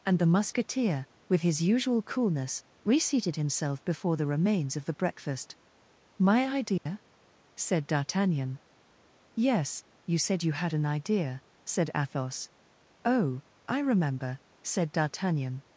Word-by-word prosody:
And 190 -2 +4
the 175 - +3
Musketeer, 200 - +2 0.2
with 180 -3 +4
his 170 -2 +2
usual 235 +6 +3
coolness, 170 - -1 0.2
reseated 235 - +3
himself 145 -2 -1
before 170 0 0
the 155 - 0
remains 155 0 +1
of 150 -2 -6
the 160 -2 -4
breakfast. 145 -7 -4 0.6
"My 210 +7 +5
idea?" 210 - -2 0.5
said 165 -6 0
D'Artagnan. 145 -3 0 0.8
"Yes; 230 - +1 0.2
you 170 -1 +1
said 180 +1 +1
you 165 -2 +2
had 170 +3 -2
an 150 -1 +1
idea," 150 -2 -1 0.2
said 170 -4 0
Athos. 135 -2 -3 0.6
"Oh, 205 - +2 0.2
I 260 +4 0
remember," 140 - +1 0.2
said 170 -5 -1
D'Artagnan. 150 -4 -1
170 Hz, 125 wpm, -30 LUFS, 145-205 Hz, 0.8 s, My